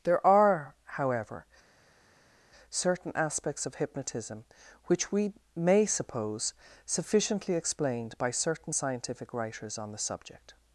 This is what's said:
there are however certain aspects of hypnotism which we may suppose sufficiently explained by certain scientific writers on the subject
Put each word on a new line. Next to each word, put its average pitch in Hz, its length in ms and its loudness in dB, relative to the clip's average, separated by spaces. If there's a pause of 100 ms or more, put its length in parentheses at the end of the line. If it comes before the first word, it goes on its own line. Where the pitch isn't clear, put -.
there 175 220 2
are 190 580 6
however 123 600 -2 (1200)
certain - 460 -2
aspects 151 500 -4
of 135 100 -8
hypnotism 123 720 -6 (400)
which - 260 2
we 202 220 0 (220)
may 185 300 6
suppose 110 680 -4 (320)
sufficiently 196 720 0
explained 123 640 -2
by 123 120 0
certain 160 420 -4
scientific 127 600 -6
writers 113 460 -6
on 104 140 -8
the 104 60 -12
subject - 560 -10 (200)